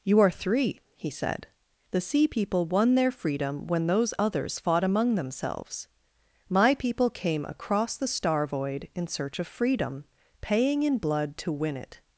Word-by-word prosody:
"You 205 Hz, +1 st, +6 dB
are 200 Hz, -3 st, +8 dB
three," 230 Hz, +10 st, 0 dB, 0.2 s
he -, -, -6 dB
said. -, -, -5 dB, 0.4 s
"The 185 Hz, -, +1 dB
sea 290 Hz, +12 st, +3 dB
people 195 Hz, -, 0 dB
won 210 Hz, +9 st, +4 dB
their 255 Hz, 0 st, +4 dB
freedom 145 Hz, -, -3 dB
when 165 Hz, -1 st, 0 dB
Those 215 Hz, +6 st, +2 dB
Others 210 Hz, +1 st, -1 dB
fought 170 Hz, 0 st, +2 dB
among 215 Hz, +5 st, +3 dB
themselves. 130 Hz, -9 st, -5 dB, 0.6 s
My 205 Hz, +9 st, +6 dB
people 250 Hz, -1 st, +1 dB
came 160 Hz, -9 st, -2 dB
across 210 Hz, +8 st, -2 dB
the 270 Hz, -, -3 dB
star 160 Hz, -, +1 dB
void 140 Hz, 0 st, -5 dB
in 175 Hz, -1 st, -4 dB
search 140 Hz, -2 st, -5 dB
of 175 Hz, -, -3 dB
freedom, 240 Hz, -, -1 dB, 0.4 s
paying 265 Hz, +7 st, +2 dB
in 280 Hz, -4 st, +2 dB
blood 150 Hz, -3 st, -2 dB
to 170 Hz, -, -3 dB
win 150 Hz, -1 st, -3 dB
it. 125 Hz, -, -13 dB
185 Hz, 170 wpm, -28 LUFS, 155-235 Hz, 0.6 s, are